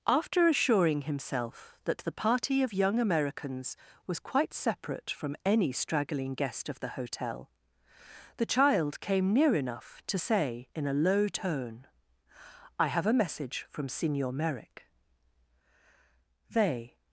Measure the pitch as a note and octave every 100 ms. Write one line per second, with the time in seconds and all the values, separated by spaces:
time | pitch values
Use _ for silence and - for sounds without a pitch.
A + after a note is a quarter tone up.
0 | - C4+ - F4+ E4+ D4+ - G#3 E3+ D3
1 | C#3 C#3+ - C3 A#2+ - - _ - -
2 | - - G#3+ B3 - C4+ C4 F#3+ F#3+ A3+
3 | A3+ E3 C#3+ - C3+ C3 B2+ - - -
4 | - E3+ - C4+ D#4 - B3 F#3+ - C#3
5 | - - C#3+ C#3+ G3 A3+ D#3 B2 - D#3
6 | D3 C#3+ C3 C3 C3+ - - C3 B2 -
7 | B2 - B2 B2 B2+ _ _ _ _ -
8 | - - - - A#3 B3 C#4+ G#3+ D3 -
9 | - F#3+ F#3+ A3 D#4 F3+ C3 A#2 - -
10 | - F#3+ - G#3+ C#3 A#2+ B2 E3 C#3+ C#3+
11 | E3+ G3+ G#3 - F#3+ D3 A#2+ A2+ C3 _
12 | _ _ _ - - - - - D#3 E3+
13 | E3+ B3+ F3+ - C3+ - - - C#3 -
14 | D#3 C#3+ C3 C3+ D#3+ B2+ - - _ _
15 | _ _ _ _ _ _ _ _ _ _
16 | _ _ _ _ _ A3 G3 B2 A#2 _
17 | _